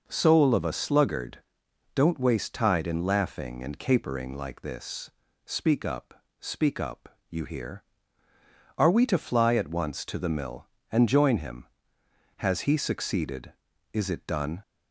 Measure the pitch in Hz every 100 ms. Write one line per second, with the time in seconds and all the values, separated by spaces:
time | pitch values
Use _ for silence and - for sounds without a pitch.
0 | _ - 160 160 139 107 80 - - 147
1 | 123 71 60 - _ _ _ _ _ -
2 | 151 170 127 113 - - 113 87 80 82
3 | 92 101 90 - 64 62 67 - - 127
4 | - 67 64 69 69 - 76 60 - -
5 | - _ _ _ - - 165 147 95 62
6 | _ - _ _ - - 147 - 69 58
7 | - _ _ 82 73 76 62 92 _ _
8 | _ _ _ _ _ _ _ - 147 214
9 | 247 180 - 120 117 120 78 85 78 -
10 | - 87 82 76 65 62 _ _ _ 113
11 | 117 135 147 101 71 60 - _ _ _
12 | _ _ _ _ 101 90 - 151 - 110
13 | - 95 73 67 - _ _ _ _ 107
14 | 95 82 - 78 73 87 - _ _